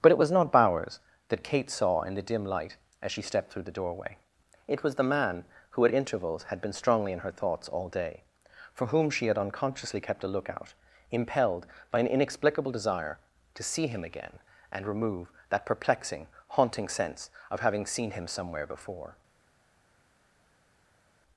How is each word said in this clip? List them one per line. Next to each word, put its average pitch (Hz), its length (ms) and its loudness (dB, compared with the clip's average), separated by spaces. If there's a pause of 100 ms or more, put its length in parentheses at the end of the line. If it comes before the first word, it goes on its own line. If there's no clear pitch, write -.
But 120 100 12
it - 60 8
was 151 140 4
not 180 200 4
Bowers 98 480 6 (300)
that 92 140 -2
Kate - 260 -2
saw 90 320 2
in 95 140 -6
the 98 80 -4
dim 110 200 -2
light 92 340 -4 (260)
as 98 80 -4
she 110 100 -6
stepped - 300 -2
through 98 120 -8
the 87 160 -8
doorway 90 380 -6 (500)
it 147 160 -2
was 139 120 0
the 135 80 2
man 127 400 0 (280)
who 123 140 2
at 113 80 4
intervals 92 520 -2
had 92 160 -6
been 104 120 -4
strongly 110 380 2
in 90 80 -4
her 92 120 -6
thoughts 87 360 -4
all 90 220 -6
day, 87 340 -6 (500)
for 123 140 -2
whom 151 220 2
she 143 160 -2
had 107 120 4
unconsciously 107 640 -2
kept - 240 -4
a 98 40 -4
lookout, - 480 -6 (360)
impelled 117 540 0 (260)
by 120 80 2
an 117 80 4
inexplicable 139 640 2
desire 92 460 -2 (380)
to - 80 -12
see 160 240 -2
him 107 180 -6
again - 280 -12 (380)
and 98 140 -6
remove 104 460 -2 (180)
that - 160 0
perplexing, - 600 0 (220)
haunting 117 380 2
sense - 440 -4 (200)
of 104 100 -4
having 104 260 0
seen 113 240 -4
him 87 160 -8
somewhere 82 400 -6
before. - 500 -12 (2250)